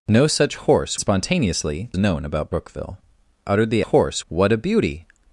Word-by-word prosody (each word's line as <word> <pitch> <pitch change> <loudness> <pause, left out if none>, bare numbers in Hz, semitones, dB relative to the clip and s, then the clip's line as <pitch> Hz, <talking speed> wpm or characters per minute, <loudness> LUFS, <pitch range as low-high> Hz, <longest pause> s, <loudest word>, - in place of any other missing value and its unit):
No 115 +7 +5
such 150 -1 +2
horse - - +1
spontaneously 95 - -1
known 95 -8 0
about 75 - -5
Brookville, 95 +1 -9 0.5
uttered 110 +3 +1
the 115 -2 +1
horse: - - +1
"What 95 +6 +2
a 115 - +4
beauty!" 110 - -1
105 Hz, 145 wpm, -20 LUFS, 85-120 Hz, 0.5 s, No